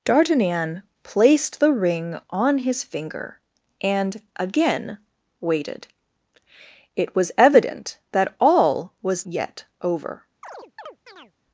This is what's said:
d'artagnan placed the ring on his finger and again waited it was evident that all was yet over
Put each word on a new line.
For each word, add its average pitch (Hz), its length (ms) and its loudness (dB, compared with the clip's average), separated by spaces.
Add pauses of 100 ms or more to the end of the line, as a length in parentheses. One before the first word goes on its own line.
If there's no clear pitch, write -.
d'artagnan 196 760 0 (220)
placed 269 560 2
the 302 120 4
ring 170 480 -2 (120)
on 262 280 0
his 247 240 -4
finger - 560 -10 (420)
and 196 380 -2 (160)
again 190 640 -2 (420)
waited 160 500 -6 (1040)
it - 200 -4
was 185 220 0
evident - 640 4 (120)
that 190 280 0
all 185 640 2
was 185 240 -4
yet 165 400 -8 (160)
over - 440 -6 (1300)